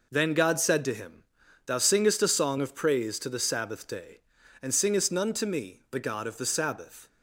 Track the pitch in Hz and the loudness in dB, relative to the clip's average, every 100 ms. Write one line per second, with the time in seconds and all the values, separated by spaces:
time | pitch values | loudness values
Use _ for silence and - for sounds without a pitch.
0 | _ 143 160 156 165 160 - 156 139 107 | _ 0 2 4 4 4 2 2 2 -4
1 | 90 - _ _ _ _ - 127 - 202 | -10 -16 _ _ _ _ -4 2 4 6
2 | 214 202 196 - 147 135 139 - 156 135 | 4 4 2 2 2 0 -4 0 2 2
3 | 110 104 131 123 - 120 110 110 - 101 | 0 -4 -6 -4 -2 -2 -4 -8 -8 -10
4 | 82 - _ _ - - 135 - 202 202 | -10 -20 _ _ -20 -12 -2 0 2 2
5 | - 180 214 220 214 165 95 - _ 135 | 0 0 -2 -2 -2 -4 -6 -16 _ -6
6 | 120 107 113 - 127 - 156 101 82 - | -4 -6 -6 -6 -4 0 -2 -4 -12 -20
7 | - _ | -20 _